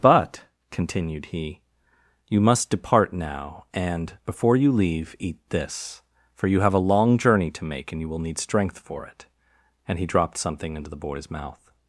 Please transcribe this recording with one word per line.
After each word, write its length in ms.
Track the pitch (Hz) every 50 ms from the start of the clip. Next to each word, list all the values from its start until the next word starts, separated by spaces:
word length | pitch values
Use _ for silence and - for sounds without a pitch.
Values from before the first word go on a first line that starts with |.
'But,' 440 | - 131 165 151 - - - - - _ _ _ _ _
continued 560 | - - 87 - - 98 85 80 78 76 71
he, 340 | - - 85 80 78 78 _ _ _ _ _ _ _ _ _ _ _ _ _ _
'you 140 | _ 107 104
must 300 | 104 113 120 - - _
depart 420 | - 92 - - 123 113 98 - -
now, 520 | 90 82 76 71 69 71 73 78 - _ _
and, 460 | - 98 90 90 87 85 82 80 - _ _
before 300 | - 90 - - 117 120
you 160 | 131 139 143
leave 440 | 131 110 98 85 82 80 80 - - _
eat 180 | 95 90 80 _ _ _
this, 520 | - 85 71 - - - - - - - _ _ _ _ _ _ _
for 140 | - -
you 140 | 95 98 92
have 120 | 101 101 95
a 60 | 98
long 400 | 92 95 101 104 110 120 123 117
journey 320 | - 123 110 101 87 80
to 120 | 73 - 82
make 280 | 78 73 67 67 -
and 100 | 82 80
you 80 | 80 80
will 80 | 80
need 220 | 82 82 82 78 -
strength 400 | - - - 104 98 90 - -
for 260 | _ - - - -
it;' 220 | - _ - - _ _ _ _ _ _ _ _ _ _ _ _
and 120 | - 101
he 80 | 85 92
dropped 320 | 85 - 92 85 82 -
something 380 | - - - 80 - - 82 78
into 140 | 78 76 76
the 60 | 76
boy's 340 | 73 78 76 69 69 69 -
mouth. 400 | - 73 73 71 65 _ _ _ _ _ _